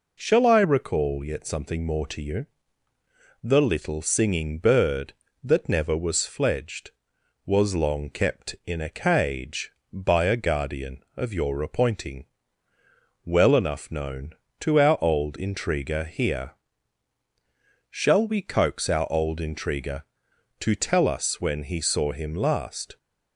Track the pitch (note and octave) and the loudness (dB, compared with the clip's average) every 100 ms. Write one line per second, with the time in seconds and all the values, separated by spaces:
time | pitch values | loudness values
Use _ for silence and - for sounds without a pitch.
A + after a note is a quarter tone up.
0 | _ _ - A3+ B3 A3+ F#3+ C#3 - D#2+ | _ _ 2 4 6 6 6 2 2 0
1 | C#2+ C#2+ C#2+ D2+ - D#2 D2+ E2 E2 D#2 | 0 -2 -4 -8 -4 -6 -4 -4 -2 -2
2 | D2 - D2 F2 D3 _ _ _ _ _ | -4 -6 -4 -6 -6 _ _ _ _ _
3 | _ _ _ _ A2+ C#3 C#3 D#2+ - D#2 | _ _ _ _ 4 4 4 0 -2 -6
4 | - - A2 F2 D#2 D#2 G#2+ C3 E2 C2+ | -2 2 2 2 -2 2 4 4 4 0
5 | C#2 _ _ _ B2+ D#3+ - F2 D#2 D#2+ | -6 _ _ _ 0 0 2 0 2 0
6 | E2+ - - - C3+ D2 D2 - - _ | 0 -2 -4 -2 0 0 -6 -16 -16 _
7 | _ _ _ _ - G2 G#2 F2+ D2+ D2 | _ _ _ _ 0 2 4 2 0 0
8 | D2 - F#2 - - - - E2+ D#2 - | -6 -2 -2 -2 -14 -12 -8 -6 -6 -2
9 | F3+ E3 D2+ C2 B1 - - _ _ F#2 | 2 2 2 -4 -8 -10 -12 _ _ -4
10 | F#2 F2 F2+ A#2+ E2+ D2+ C#2+ C#2+ C2 C2 | 2 4 4 0 0 0 -2 -6 -10 -12
11 | _ - B2 F#2+ C#2+ C#2 D2 A2 B2 G#2 | _ -8 -6 -2 -2 -2 -4 0 0 0
12 | - C2+ - _ _ _ _ _ _ _ | -8 -12 -16 _ _ _ _ _ _ _
13 | _ _ - E2+ G#2 C#3 E2+ C#2+ - D#2 | _ _ 0 4 6 6 2 -6 -8 -6
14 | C#2 C2+ D2 - _ _ - D3+ C#3+ D#3+ | -6 -8 -10 -14 _ _ 0 4 4 4
15 | E2 D2+ D2 - F#2+ F#2+ - D2 C#2 D#2 | 2 2 -2 -6 -6 -4 -2 -2 -2 -4
16 | D#2+ - A2+ C2 C2+ _ _ _ _ _ | -4 -2 -2 -2 -8 _ _ _ _ _
17 | _ _ _ _ _ _ _ _ _ - | _ _ _ _ _ _ _ _ _ -2
18 | D3+ F3+ A3 G#3+ - - D#2+ - - D#2+ | 2 2 2 -4 -2 0 0 0 -2 -2
19 | D#2+ D#2+ D#2+ D#2+ D#2+ D#2 F2 C#2+ C#2+ C#2 | 0 0 0 -2 -6 -4 -4 -4 -6 -8
20 | - _ _ _ _ _ - G#2 - F#3 | -12 _ _ _ _ _ -2 -2 2 2
21 | C3 C2 - - E2+ D2 D2+ E2+ - F2 | 2 0 -6 -4 -4 -4 -4 -4 -2 0
22 | D2 C#2+ D2+ D#2+ C#3 B2 A#1+ - - - | -2 -2 -6 -2 -2 -2 -6 -12 -14 -18
23 | _ _ _ | _ _ _